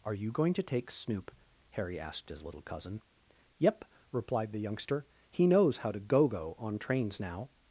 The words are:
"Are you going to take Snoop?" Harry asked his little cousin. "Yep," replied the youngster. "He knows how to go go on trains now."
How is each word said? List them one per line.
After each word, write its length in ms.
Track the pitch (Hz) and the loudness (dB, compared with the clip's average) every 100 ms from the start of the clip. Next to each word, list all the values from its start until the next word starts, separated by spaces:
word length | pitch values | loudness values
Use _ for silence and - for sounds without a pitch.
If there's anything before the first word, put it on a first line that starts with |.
"Are 120 | 110 | -4
you 160 | 101 107 | -4 -2
going 220 | 123 165 | 0 0
to 100 | 180 | 0
take 260 | 180 127 123 | -2 -4 -2
Snoop?" 420 | - - 104 - - _ _ _ | -2 -2 -4 -6 -20 _ _ _
Harry 280 | - 90 87 | -6 -6 -6
asked 300 | 78 - - | -6 -6 -8
his 120 | 76 | -12
little 200 | 82 73 | -12 -12
cousin. 400 | - 82 - 107 _ _ _ _ _ _ | -10 -10 -8 -10 _ _ _ _ _ _
"Yep," 260 | 175 - - _ _ | 2 2 -20 _ _
replied 400 | 123 - 120 107 | -6 -2 -2 -2
the 80 | 104 | -4
youngster. 460 | 107 104 - 143 - _ _ | -4 -4 -4 -4 -6 _ _
"He 160 | - | 4
knows 400 | 180 185 175 - | 6 8 6 4
how 60 | 110 | -4
to 80 | 101 | -6
go 280 | 104 135 147 | 2 6 6
go 280 | 98 80 87 | 2 -8 -6
on 220 | 110 107 | -4 -4
trains 400 | - 131 110 - | 0 0 0 -2
now." 320 | 95 87 131 _ _ | -6 -6 -10 _ _